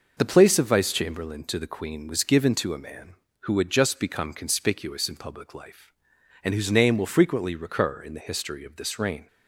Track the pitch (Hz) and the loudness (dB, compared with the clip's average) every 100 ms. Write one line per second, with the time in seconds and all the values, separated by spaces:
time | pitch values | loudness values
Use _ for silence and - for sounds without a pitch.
0 | _ _ 117 180 196 185 117 107 95 - | _ _ 4 8 8 6 4 2 2 -2
1 | 80 80 80 73 73 85 80 - 78 78 | -4 -6 -8 -10 -6 -8 -8 -10 -8 -8
2 | 78 82 - 139 135 110 95 73 - - | -6 -6 2 4 4 0 -4 -6 -10 -18
3 | - - _ _ - 101 90 131 135 - | -20 -20 _ _ -2 0 2 2 2 0
4 | 98 - 78 73 78 - - 98 78 69 | -4 -4 -6 -8 -4 -2 -2 -4 -8 -6
5 | - - 85 76 73 76 69 - _ _ | -8 -8 -14 -14 -16 -18 -18 -20 _ _
6 | _ _ _ _ 98 101 98 107 120 113 | _ _ _ _ -4 -2 2 4 6 2
7 | 95 - 175 131 90 82 80 - 85 67 | 2 4 4 2 -4 -6 -6 0 0 -2
8 | 73 78 - - - 71 69 73 - - | -12 -12 -8 -8 -6 -12 -12 -12 -10 -4
9 | 104 73 - _ | -4 -6 -14 _